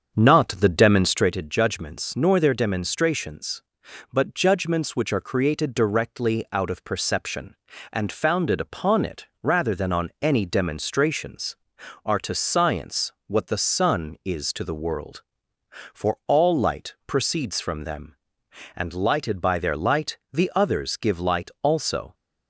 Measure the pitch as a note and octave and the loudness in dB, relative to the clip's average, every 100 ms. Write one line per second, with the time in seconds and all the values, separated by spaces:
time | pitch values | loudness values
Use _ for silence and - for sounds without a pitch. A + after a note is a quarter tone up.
0 | _ - A#2 D#3+ - F#2 G2 E2 A2 G2+ | _ 4 8 8 4 2 2 6 6 8
1 | F2+ - G2 F2+ D2+ - A2+ - D#2+ B1 | 4 2 0 0 -4 0 0 -2 -10 -10
2 | - A#2 E3 F#3+ D3+ A#2+ A2 F#2 F2 - | -8 0 2 4 2 2 0 0 -2 -2
3 | E3 D3 - D2+ - - _ _ - - | -2 -2 -8 -10 -12 -12 _ _ -20 -20
4 | - C3 C3+ - F#3 F#3+ D#3+ E3 D3+ - | -4 -2 -2 0 2 2 0 -2 -2 -2
5 | G#2+ G2+ - B2+ C#3 D3+ D3+ A#2+ G#2+ G#2+ | -2 -2 -2 0 0 0 -2 2 2 2
6 | A#2 - A#2 A2+ - G2+ F2+ F#2 - F#2+ | 0 -2 0 0 -2 -2 -2 -4 -6 -6
7 | - F#2+ - - C#2 _ _ - - G#2+ | -2 -2 -4 -10 -10 _ _ -20 -8 -4
8 | G#2 - D#3 F3 D#3 G2 D#2 - F#3 G#3+ | -4 0 0 2 2 0 -2 -2 2 2
9 | - - - _ B2+ F3 C3+ F#2 F#2 F2 | 0 -6 -20 _ 0 2 0 0 0 0
10 | E2+ _ D3+ C3 F#2 G#2 F2+ D#2 - - | -2 _ 0 2 2 0 0 -4 -4 0
11 | D#3 - - - - - _ _ - - | 0 0 -10 -10 -12 -12 _ _ -20 -10
12 | - G#2 - F#2 - F3 E3+ F#2 G#1 - | -2 -2 -2 -4 -2 2 2 0 -4 -6
13 | - _ _ G#2 - G#2+ - - F#3 G#2 | -8 _ _ -2 0 -2 -2 0 2 0
14 | D#2 - G2 E2 C#2 - E2+ D#2 E2 D2+ | -4 -8 -6 -4 -6 -6 -6 -4 -4 -4
15 | D2 - _ _ _ _ _ - - - | -8 -18 _ _ _ _ _ -20 -20 -2
16 | - - - C#3+ F3 D#3+ F#2+ C#2+ - - | -2 -2 2 4 4 4 0 -2 -12 -18
17 | - C#3 - E3 A#2+ - - D#2 D2+ D2+ | -4 -2 -2 -4 -4 -6 -6 -6 -6 -8
18 | D2 _ _ _ _ - - - F2+ F2 | -10 _ _ _ _ -20 -20 -8 -6 -2
19 | G#2 D3 B2+ F#2+ F#2 F2+ E2+ D2+ G2 D3 | 0 0 -2 -2 0 0 0 0 0 0
20 | - - _ - F3+ F#3+ G3 F2 C2+ - | -2 -12 _ -2 0 2 0 0 -2 -2
21 | A2 E2+ F2+ F2 F2 - C#3+ D#3 - C2+ | -2 0 0 -2 -4 -4 0 0 -2 -6
22 | C#2 _ _ _ | -8 _ _ _